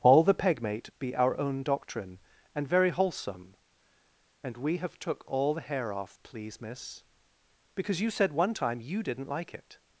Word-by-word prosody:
All 130 +6 +11
the 195 - +7
pegmate 120 - 0
be 130 -2 -4
our 125 +1 +4
own 135 -1 -1
doctrine, 115 -9 -3 0.4
and 145 -1 -2
very 185 +4 +6
wholesome, 100 - -2 0.9
and 120 -3 -6
we 150 +7 0
have 180 0 -6
took - - -4
all 135 +3 +2
the 165 - -5
hair 130 -9 -3
off, 100 -1 -7
please 110 -2 -10
Miss, 120 +2 -10 0.7
because 190 -1 -1
you 225 - +2
said 200 -6 +3
one 175 +9 +3
time 120 - -1
you 185 - -3
didn't 135 - -4
like 160 +5 -4
it. - - -14
135 Hz, 175 wpm, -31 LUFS, 120-175 Hz, 0.9 s, All